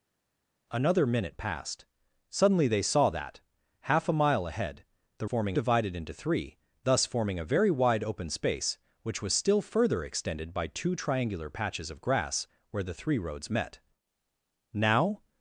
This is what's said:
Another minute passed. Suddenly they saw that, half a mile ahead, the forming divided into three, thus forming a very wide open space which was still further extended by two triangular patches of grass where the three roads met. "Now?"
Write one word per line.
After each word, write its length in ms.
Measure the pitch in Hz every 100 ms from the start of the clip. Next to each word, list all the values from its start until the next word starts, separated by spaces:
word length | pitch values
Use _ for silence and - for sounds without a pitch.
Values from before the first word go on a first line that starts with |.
| _ _ _ _ _ _ _
Another 360 | 120 143 185 127
minute 300 | 120 85 -
passed. 500 | 107 78 - - _ _ _ _ _
Suddenly 400 | - 196 185 135
they 140 | 107
saw 260 | 92 147 123
that, 300 | 80 69 - _ _ _ _
half 280 | - 151 -
a 100 | 156
mile 280 | 147 123 85
ahead, 380 | 80 87 69 _ _ _ _
the 100 |
forming 320 | 104 120 104
divided 400 | 117 123 117 104
into 200 | 87 80
three, 420 | - 151 151 67 _ _ _
thus 220 | 127 127 -
forming 320 | 120 104 90
a 80 | 80
very 240 | 147 214
wide 340 | 139 123 113
open 260 | 107 104 85
space 480 | - 135 71 - - _ _
which 200 | 113 -
was 120 | 101
still 280 | - - 208
further 420 | - 220 240 101
extended 500 | 71 - - 78 82
by 140 | 90 82
two 280 | - 175 180
triangular 540 | - 131 117 90 78
patches 400 | 90 104 - 80
of 100 | 76
grass 480 | - 127 73 - - _ _
where 140 | 104
the 100 | 92
three 240 | 87 - 135
roads 320 | 82 73 -
met. 300 | 107 87 - _ _ _ _ _ _ _ _ _
"Now?" 500 | 104 107 113 180 214 _ _